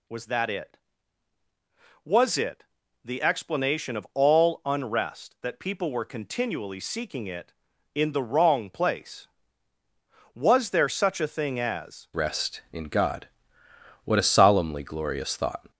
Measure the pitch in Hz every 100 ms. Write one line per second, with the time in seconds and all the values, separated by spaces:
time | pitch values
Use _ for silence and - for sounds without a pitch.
0 | _ 113 - 120 113 98 76 _ _ _
1 | _ _ _ _ _ _ _ _ _ _
2 | 147 208 254 147 98 - _ _ _ _
3 | 113 127 156 180 - 151 135 151 - 113
4 | - 135 139 160 170 160 143 143 123 113
5 | 90 - - _ 123 - 185 196 170 123
6 | 110 117 107 - 247 156 101 95 - 226
7 | 233 131 101 87 - _ _ _ _ 147
8 | 151 139 117 143 170 135 101 - 175 87
9 | - - - _ _ _ _ _ _ _
10 | _ _ _ 117 151 254 233 180 143 -
11 | 196 - 151 - 147 123 120 87 - -
12 | - 80 78 - - - _ 82 78 104
13 | 87 - - _ _ _ _ - - -
14 | - 107 - - 101 101 82 73 71 80
15 | 76 67 65 - 64 - -